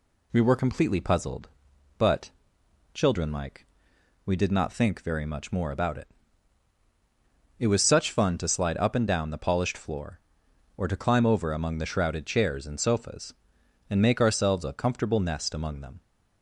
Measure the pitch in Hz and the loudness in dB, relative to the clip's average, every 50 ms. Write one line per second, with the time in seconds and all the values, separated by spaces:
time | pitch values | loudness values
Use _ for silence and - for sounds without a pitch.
0 | _ _ _ _ _ _ - 120 113 120 127 - 131 127 - - 160 131 98 85 | _ _ _ _ _ _ 2 4 6 6 4 4 2 -2 2 0 0 2 2 -2
1 | - - 92 85 - 67 62 55 - - _ _ _ _ _ _ _ _ _ _ | 2 0 0 0 0 -4 -8 -8 -12 -16 _ _ _ _ _ _ _ _ _ _
2 | 113 98 80 - - - _ _ _ _ _ _ _ _ _ _ _ _ _ - | 4 4 4 2 -2 -16 _ _ _ _ _ _ _ _ _ _ _ _ _ 0
3 | - 143 110 92 80 76 73 71 71 67 _ - _ _ _ _ _ _ _ _ | 2 2 2 2 -2 -2 -4 -6 -8 -10 _ -18 _ _ _ _ _ _ _ _
4 | _ _ _ _ _ - 95 85 101 87 98 95 85 - - - 120 107 90 - | _ _ _ _ _ -2 0 0 2 2 2 0 0 -2 0 0 0 0 0 -4
5 | _ - 80 78 76 76 76 71 - - - 90 85 73 71 69 87 85 71 67 | _ -4 -4 -4 -4 -4 -6 -8 -8 -4 -4 -4 -2 -4 -2 -2 -4 -4 -4 -8
6 | - _ _ _ _ _ _ _ _ _ _ _ _ _ _ _ _ _ _ _ | -14 _ _ _ _ _ _ _ _ _ _ _ _ _ _ _ _ _ _ _
7 | _ _ _ _ _ _ _ _ _ _ _ _ 123 107 101 98 - - 147 160 | _ _ _ _ _ _ _ _ _ _ _ _ 2 2 4 4 4 4 4 4
8 | - - - - 107 92 87 87 92 82 - - 92 85 82 - - 107 - 127 | 4 0 0 2 2 2 0 -2 -4 -4 -2 0 0 0 0 0 0 0 2 0
9 | 117 98 92 82 78 78 78 78 - 92 87 90 90 - - - - - 78 71 | 0 2 0 0 -2 -4 -6 -4 0 0 2 2 0 -2 -4 -8 -8 -8 -8 -8
10 | 73 73 85 _ _ _ _ _ _ _ _ _ _ _ _ - 101 85 98 - | -8 -12 -16 _ _ _ _ _ _ _ _ _ _ _ _ -6 -2 -2 -2 0
11 | - 123 120 120 117 113 113 98 87 78 78 78 80 82 80 80 80 - - 98 | 2 2 4 4 4 4 2 2 0 -2 -2 -2 -2 -4 -2 -4 -4 -4 0 0
12 | 87 80 78 80 73 - - 117 107 85 69 69 69 73 73 - - 117 120 117 | 0 0 -2 -4 -8 -2 0 0 0 0 -2 -6 -8 -10 -8 -2 0 0 0 0
13 | - - - - - - - _ _ _ _ _ _ _ _ _ _ _ 101 98 | -4 -10 -16 -14 -16 -18 -20 _ _ _ _ _ _ _ _ _ _ _ 2 4
14 | 104 120 123 - 120 110 107 - 104 98 98 90 82 67 69 - - 127 123 - | 4 4 4 4 4 2 4 2 2 2 2 0 -2 -8 -6 -2 -2 -2 -2 -2
15 | 123 107 113 110 92 85 78 73 - - - 78 80 78 73 71 69 65 65 92 | -2 0 0 0 0 0 -2 -4 -6 -8 -6 -6 -6 -6 -6 -8 -12 -14 -16 -20
16 | _ _ _ _ _ _ _ _ | _ _ _ _ _ _ _ _